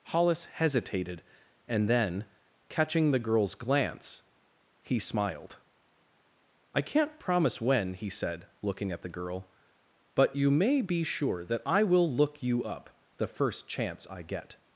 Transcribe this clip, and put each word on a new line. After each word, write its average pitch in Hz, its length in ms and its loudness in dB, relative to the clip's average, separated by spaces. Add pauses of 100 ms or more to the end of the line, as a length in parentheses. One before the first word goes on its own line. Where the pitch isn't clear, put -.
Hollis 170 400 2
hesitated 95 760 -2 (440)
and 107 200 2
then, 107 380 0 (440)
catching 156 420 2
the 131 80 2
girl's 110 360 2
glance, - 680 -2 (580)
he 120 180 0
smiled. 90 580 -4 (1160)
"I 135 80 4
can't 294 380 0
promise 175 420 2
when," 113 320 2
he 98 160 -6
said, 87 380 -6 (140)
looking 98 300 -2
at 87 120 -8
the 87 120 -10
girl, 90 380 -8 (640)
"but 135 200 4
you 139 140 2
may 214 320 4
be 175 220 -2
sure 104 420 -2
that 110 200 -2
I 180 180 2
will 180 260 4
look 139 320 0
you 123 220 0
up - 380 -8 (160)
the 110 100 0
first - 400 -2
chance 95 400 -6
I 92 140 -12
get." 82 400 -10 (140)